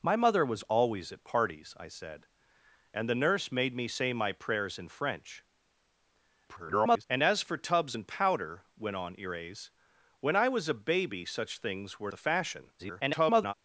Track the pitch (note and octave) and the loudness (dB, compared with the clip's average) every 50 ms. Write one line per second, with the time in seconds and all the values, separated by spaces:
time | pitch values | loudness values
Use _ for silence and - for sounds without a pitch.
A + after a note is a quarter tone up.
0 | - D#3+ G3+ A#3 A#3+ A#3 G3+ F#3+ D3+ B2+ A2+ G2+ - - A2 A2+ B2 A#2+ A2 F#2+ | 4 2 4 6 6 6 6 6 4 4 2 -4 0 2 4 6 6 4 2 -4
1 | E2 - G2 - _ - - A#2+ A2+ F#2+ D#2+ D2+ D#2 - - - F2+ D#2 - - | -6 -10 -12 -14 _ 0 2 4 4 2 0 -8 -14 -20 -16 -14 -14 -14 -12 -12
2 | F2+ D#2+ D2+ D2 _ _ _ _ _ _ _ _ _ _ _ _ _ _ - G#2 | -10 -12 -12 -12 _ _ _ _ _ _ _ _ _ _ _ _ _ _ -4 -2
3 | A2+ A#2 A#2+ A#2+ C#3 E3 G3 G3 - - C3 B2+ B2+ C3+ B2 B2+ A#2+ A2+ - - | 0 0 2 2 4 2 2 0 -2 -4 -2 0 0 0 -2 -4 -6 -6 -2 -2
4 | C3 B2+ B2 A#2 G#2+ G2+ F#2+ _ - - A2+ G#2 G2+ F#2 - - F2+ E2 - - | -2 -2 0 0 -2 -2 -2 _ -2 0 0 0 0 -2 -6 -10 -12 -14 -8 -4
5 | C#3+ C#3 G#2 D2+ _ - - - _ _ _ _ _ _ _ _ _ _ _ _ | -4 -4 -4 -6 _ -16 -18 -20 _ _ _ _ _ _ _ _ _ _ _ _
6 | _ _ _ _ _ _ _ _ _ _ - - F2 D#2+ F2+ G#2 A2 A#3+ A#3 - | _ _ _ _ _ _ _ _ _ _ -18 -16 -6 2 4 4 6 6 6 4
7 | - - B2+ C3 D3 F3 G#3 G3 - - E3+ C#3 - - E3+ E3+ E3 C3+ A2+ A2+ | 4 -2 0 2 4 2 2 2 -2 -4 -6 -6 0 2 2 2 2 0 -6 -8
8 | G2+ - - - G3 G3 F3+ A#2+ F2 D#2 E2+ F#2+ _ _ _ - A2 G#2+ G2 F#2+ | -8 -10 -2 0 2 2 2 0 -4 -8 -10 -14 _ _ _ -8 -6 -4 -4 -4
9 | F2+ F2 F#2 F#2+ G2+ F#2 F2 E2+ E2+ E2+ F#2 - - - _ _ _ _ _ _ | -6 -6 -8 -8 -8 -6 -6 -6 -8 -10 -12 -14 -16 -18 _ _ _ _ _ _
10 | _ _ _ _ - C#3+ E3 G3 A#3 C4 C4+ A3+ D#3+ D#3+ C#3+ A2 G2+ - E3 F#3 | _ _ _ _ -2 2 2 4 2 2 0 0 -2 -2 -4 -2 -2 -2 0 0
11 | F#3+ C#3 G#2+ F2+ F2 - - - A2+ - - - - A2 F#2+ F#2+ G2+ G2 - - | 0 -2 -6 -8 -8 -8 -6 -6 -6 -6 -8 -8 -6 -6 -6 -6 -8 -12 -10 -8
12 | G#2+ G2+ G2 - - D3+ D#3+ F#3 E3+ - - C#2 B1+ - _ _ F2+ G2 F2 F#2+ | -8 -8 -8 -4 -2 0 0 0 -2 -4 -10 -12 -14 -20 _ _ -12 -12 -6 -4
13 | C3+ C#3 C#3+ D3+ D#3+ D#3+ - A3+ G2 G2+ G2+ _ | -2 -2 2 2 4 6 6 4 4 2 -4 _